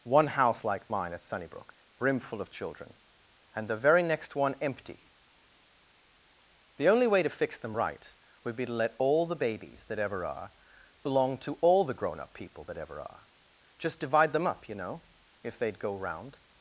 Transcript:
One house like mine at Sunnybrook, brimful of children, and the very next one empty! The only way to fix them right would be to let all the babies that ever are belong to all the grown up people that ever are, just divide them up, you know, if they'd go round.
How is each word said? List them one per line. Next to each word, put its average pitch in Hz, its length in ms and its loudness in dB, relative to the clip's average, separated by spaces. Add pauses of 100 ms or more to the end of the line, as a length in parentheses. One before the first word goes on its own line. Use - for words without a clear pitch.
One 143 240 6
house 131 360 4
like 101 260 -2
mine 92 240 -2
at 87 100 -10
Sunnybrook, - 520 -10 (220)
brimful 123 420 0
of 92 100 -6
children, - 440 -10 (640)
and 110 140 -6
the 113 60 0
very 147 260 6
next 160 320 -2
one 139 280 0
empty! - 500 -8 (1700)
The 143 100 2
only 240 200 6
way 196 140 4
to 151 80 0
fix - 300 -2
them 110 180 -6
right 87 380 -4 (320)
would 117 120 -4
be 123 100 -4
to 120 60 -6
let 113 260 0
all 147 260 2
the 165 120 -4
babies 107 520 -4
that 107 100 -6
ever 98 280 -2
are 76 240 -8 (520)
belong 131 360 2
to - 240 -8
all 180 220 6
the 131 100 -4
grown 80 260 -4
up - 140 -14
people 82 300 -14
that 82 120 -10
ever 73 240 -10
are, - 200 -14 (580)
just 160 200 -6
divide 151 360 4
them 165 120 0
up, - 220 -6
you 107 60 -10
know, 98 260 -8 (420)
if 117 160 -10
they'd 107 200 -4
go 101 180 -6
round. 95 420 -10 (220)